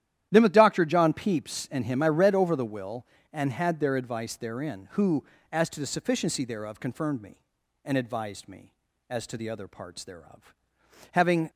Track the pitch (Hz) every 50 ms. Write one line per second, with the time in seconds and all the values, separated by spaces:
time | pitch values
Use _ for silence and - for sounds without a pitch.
0 | _ _ _ _ _ _ 180 214 233 208 156 214 220 202 - - 175 147 - 175
1 | 165 160 151 - - 214 185 139 - - - - - - 143 135 113 113 127 131
2 | 156 160 151 156 190 208 190 190 185 170 165 131 123 107 104 104 95 95 113 123
3 | - _ _ _ _ _ - 156 139 139 117 - 175 175 170 147 151 139 135 131
4 | 127 117 123 113 117 110 - - 123 113 113 127 147 156 110 95 95 - - -
5 | 208 190 160 131 - _ _ _ _ _ - 160 165 - - 156 143 - - 160
6 | _ - 262 - - 175 - - 135 113 117 107 107 107 107 - - 127 120 -
7 | 160 151 143 117 104 92 - _ _ _ _ _ _ _ _ _ _ 143 135 135
8 | 123 113 123 113 110 104 98 - - - 95 95 95 _ _ _ _ _ _ _
9 | _ _ 127 117 107 - - 110 113 110 113 104 98 90 - - 98 87 90 -
10 | - - 92 85 73 - - _ _ - _ _ _ _ _ _ _ _ _ -
11 | - _ - 175 175 175 175 165 160 156 _